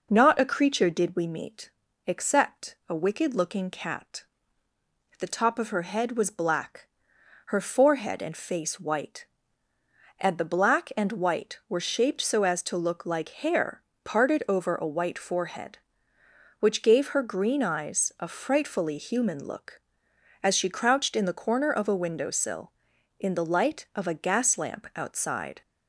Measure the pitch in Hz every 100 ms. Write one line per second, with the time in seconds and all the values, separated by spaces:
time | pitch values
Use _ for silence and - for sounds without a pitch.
0 | _ 208 277 - 269 - 285 - 180 165
1 | 175 180 170 160 - - - _ _ _
2 | - 180 - 285 - _ - - _ 165
3 | 185 214 320 220 175 196 185 - 175 139
4 | - - _ _ _ _ _ _ _ _
5 | _ _ 180 - 233 - 220 196 175 208
6 | 240 240 202 - 165 151 - - _ _
7 | _ _ _ - - 202 - - 277 277
8 | 208 95 - 160 - 175 156 - 151 151
9 | - - - _ _ _ _ _ _ _
10 | - _ 190 170 165 175 208 311 - -
11 | 202 233 180 160 - - _ 180 - -
12 | 254 294 - 220 190 180 - 180 170 170
13 | 180 165 156 - 311 339 - - _ _
14 | - 214 262 - - 190 175 170 160 151
15 | 175 - - 180 170 - - - _ _
16 | _ _ _ _ - _ 214 - 226 233
17 | 277 277 233 185 202 285 202 156 147 -
18 | - - 170 - - 285 285 - 160 147
19 | - 233 226 147 - - - - _ _
20 | _ _ _ _ 196 196 185 - 240 277
21 | - 220 190 175 - 247 302 - 208 196
22 | 175 165 139 - - 82 - _ _ _
23 | _ _ 196 170 165 175 254 311 - -
24 | 180 160 180 208 254 - 135 - - -
25 | 147 - - 117 69 - _ _